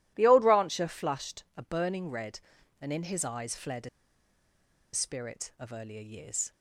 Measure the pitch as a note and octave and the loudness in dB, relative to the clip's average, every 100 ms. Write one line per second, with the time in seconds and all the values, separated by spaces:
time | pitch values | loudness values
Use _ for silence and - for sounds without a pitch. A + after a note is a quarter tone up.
0 | _ - A3 C4 A3+ G#3 F3+ - E3+ - | _ 4 8 10 10 6 4 -2 -4 -2
1 | D#3+ C#3 - - - - A#2+ E3 F3+ F#3+ | -4 -4 -8 -14 -16 -16 -6 -2 -2 -4
2 | F3+ A#2+ G#2+ - _ _ _ _ C#3+ D3+ | -6 -6 -8 -12 _ _ _ _ -6 -4
3 | F3 F#3+ C3 A#2+ A#2 - - A#2+ B2 _ | -4 -4 -4 -6 -8 -8 -8 -8 -10 _
4 | _ _ _ _ _ _ _ _ _ - | _ _ _ _ _ _ _ _ _ -6
5 | - C3+ A#2+ A#2 - _ A#2+ A#2 A2 G#2+ | -6 -6 -8 -10 -14 _ -12 -12 -12 -12
6 | G#2+ G#2+ D3+ - - _ | -14 -14 -8 -6 -6 _